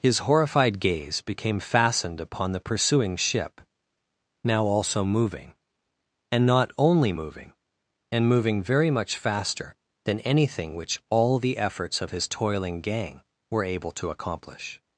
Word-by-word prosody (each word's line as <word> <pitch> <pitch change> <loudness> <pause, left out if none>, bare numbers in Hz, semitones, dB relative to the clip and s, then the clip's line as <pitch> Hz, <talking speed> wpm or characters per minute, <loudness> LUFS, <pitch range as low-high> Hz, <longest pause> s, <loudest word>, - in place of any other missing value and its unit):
His 125 -4 +4
horrified 140 -7 +3
gaze 80 -6 -1
became 105 0 -4
fastened 115 -3 +2
upon 95 +3 -5
the 95 - -4
pursuing 110 -1 +2
ship, - - -1 0.8
now 110 -2 +2
also 105 0 +1
moving, 105 +1 -1 0.8
and 120 0 +4
not 125 +1 +4
only 150 - +4
moving, 80 -3 -10 0.6
and 115 0 +1
moving 115 -4 +3
very 140 - +3
much 140 - -1
faster 105 - -3 0.3
than 105 0 -1
anything 130 - +1
which 85 -1 -4
all 115 +4 +4
the 125 +1 -1
efforts - - -2
of - - -6
his - - -2
toiling 95 -5 -3
gang 95 - -6 0.3
were 110 -3 0
able 90 -2 -5
to - - -6
accomplish. - - -9
110 Hz, 140 wpm, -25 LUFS, 95-125 Hz, 0.8 s, His